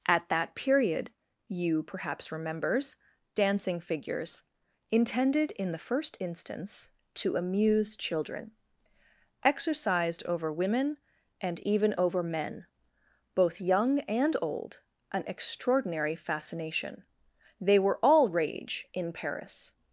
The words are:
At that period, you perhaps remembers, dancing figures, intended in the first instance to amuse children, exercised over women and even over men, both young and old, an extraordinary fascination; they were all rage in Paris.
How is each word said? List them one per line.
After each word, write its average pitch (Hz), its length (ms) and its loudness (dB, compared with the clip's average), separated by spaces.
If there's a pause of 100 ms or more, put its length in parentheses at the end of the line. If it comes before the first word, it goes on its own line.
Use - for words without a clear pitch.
At 170 240 2
that 165 260 -2
period, 262 560 0 (360)
you 170 360 0
perhaps - 480 -8
remembers, 160 640 -2 (400)
dancing 196 440 2
figures, - 640 -4 (460)
intended 254 640 2
in 185 200 -4
the 165 60 -4
first - 460 -4
instance - 680 -6 (240)
to - 220 2
amuse 208 600 2
children, - 560 -6 (920)
exercised 196 840 0
over 165 280 -2
women 240 440 0 (440)
and 175 200 -4
even 208 360 2
over 180 260 2
men, 165 440 -6 (680)
both 175 260 4
young 208 400 4
and 269 400 0
old, - 380 -6 (320)
an - 160 -2
extraordinary 165 880 -2
fascination; 160 880 -6 (540)
they 202 200 6
were 190 240 2
all 277 260 8
rage - 640 -2
in 170 200 -4
Paris. - 600 -4 (200)